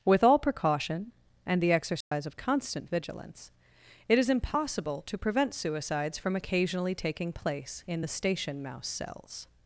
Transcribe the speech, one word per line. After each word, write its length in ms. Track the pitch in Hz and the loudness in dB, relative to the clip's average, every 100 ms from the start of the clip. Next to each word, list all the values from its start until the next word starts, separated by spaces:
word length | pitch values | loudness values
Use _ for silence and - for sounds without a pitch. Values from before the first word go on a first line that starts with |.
With 200 | - 190 | 6 8
all 160 | 233 294 | 8 8
precaution, 720 | 285 - 160 147 - 165 220 _ _ _ | 4 2 2 2 -2 -6 -6 _ _ _
and 160 | - 180 | 0 2
the 100 | 175 | 6
exercise 540 | 165 - 165 - 147 | 4 2 -6 -2 -4
of 120 | 147 - | -4 -6
constant 520 | - 277 - 147 143 | 0 0 0 -8 -4
vigilance, 600 | 170 - - - - - _ _ _ - - - | -4 -4 -12 -14 -18 -20 _ _ _ -20 -20 2
it 100 | 240 | 4
is 120 | 254 | 4
impossible 760 | 262 - 302 302 - 156 147 | 2 2 -2 -2 -4 -4 -6
to 120 | - 202 | -6 -4
prevent 360 | 220 220 269 | 0 2 0
suicides 640 | - 165 151 - 151 151 - | -2 -4 -4 -4 -2 -2 -4
from 180 | 185 | -2
occasionally 600 | 190 - 185 180 180 180 | -2 0 0 0 0 -4
taking 360 | 185 160 156 170 | -2 -4 -4 -6
place 520 | - 175 143 135 - | -4 -4 -4 -8 -14
in 160 | - 165 | -6 -6
the 80 | 160 | -4
station 560 | - 190 185 - 143 | -2 -2 -2 -4 -6
mouse 240 | 135 123 - | -8 -10 -10
cells. 600 | - - - - - - _ | -8 -8 -10 -16 -18 -18 _